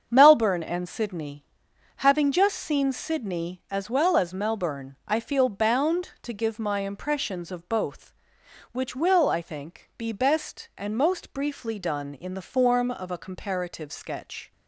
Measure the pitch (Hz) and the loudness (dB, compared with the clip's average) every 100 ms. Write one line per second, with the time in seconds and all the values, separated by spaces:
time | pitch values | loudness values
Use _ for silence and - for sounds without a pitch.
0 | _ 240 294 277 220 175 - 175 180 - | _ 8 10 10 4 0 -2 -4 -4 -4
1 | 208 175 147 143 _ _ _ _ _ - | -4 -2 -6 -10 _ _ _ _ _ 2
2 | 269 277 285 311 403 - - 285 277 254 | 4 4 2 4 2 0 -2 0 0 -2
3 | - 320 214 175 170 180 _ 196 196 254 | -4 -4 -2 -2 -4 -6 _ -6 -2 0
4 | 349 294 170 185 208 220 175 139 135 139 | 2 2 0 -2 -2 -2 -2 -4 -10 -14
5 | - 220 - 277 254 196 220 247 302 339 | -4 -4 0 2 2 2 0 2 2 0
6 | 349 - - 208 220 220 214 202 196 202 | -4 -12 -10 -4 -4 -2 -2 -2 -4 -6
7 | 294 285 - 180 170 175 _ 226 156 - | -4 -4 -4 -6 -6 -10 _ 0 0 -6
8 | - _ _ _ - - - 247 262 254 | -20 _ _ _ -20 -20 -10 -6 -6 0
9 | 339 370 233 165 - 151 147 - _ - | 2 4 4 0 -4 -10 -10 -14 _ -8
10 | 226 202 262 302 - - - - 202 220 | -6 0 2 2 -2 -16 -20 -10 -6 0
11 | 311 370 - 269 285 - 226 214 175 147 | 0 0 -6 -4 -4 -4 -8 -4 -4 -4
12 | 143 143 185 185 - 262 247 247 247 - | -6 -8 -8 -8 -4 2 4 2 0 -4
13 | 180 180 - 185 208 185 180 - 147 - | -6 -8 -8 -8 -4 -2 -4 -8 -10 -10
14 | - 139 - - - _ | -8 -8 -8 -16 -16 _